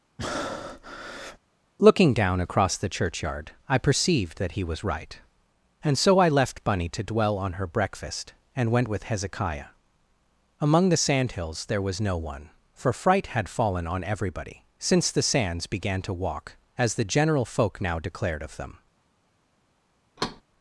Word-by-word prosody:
Looking 200 - +9
down 95 -5 +1
across 90 - +2
the - - -5
churchyard, 75 +3 -4
I 130 -2 +3
perceived 130 - +2
that 95 -4 -4
he 95 +2 -4
was 80 -2 -7
right; - - -5 0.6
and 145 -3 +1
so 195 +6 +6
I 185 - +8
left 140 -5 +1
Bunny 85 -4 0
to 80 - -6
dwell 105 -2 0
on 95 -1 -4
her 95 +2 -6
breakfast, 85 - -4 0.2
and 120 -2 -1
went 120 -1 +3
with 100 -2 -4
Hezekiah. 100 -5 -5 0.9
Among 165 +5 +5
the 165 - +4
sandhills 95 - 0
there 105 -4 -1
was 95 0 -3
no 95 -4 -1
one; 75 -3 -10 0.3
for - - 0
fright 190 +1 +2
had 110 -4 -3
fallen 90 -6 -2
on 90 +2 -4
everybody, 105 -1 -6
since - - +3
the - - +1
sands 85 0 +1
began 95 -3 -3
to 95 - -6
walk, 95 +1 -7 0.2
as 120 -4 +1
the 120 - -1
general 145 +5 +2
folk - - -1
now 85 -2 -3
declared - - -5
of - - -14
them. - - -13
105 Hz, 150 wpm, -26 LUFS, 90-130 Hz, 0.9 s, Looking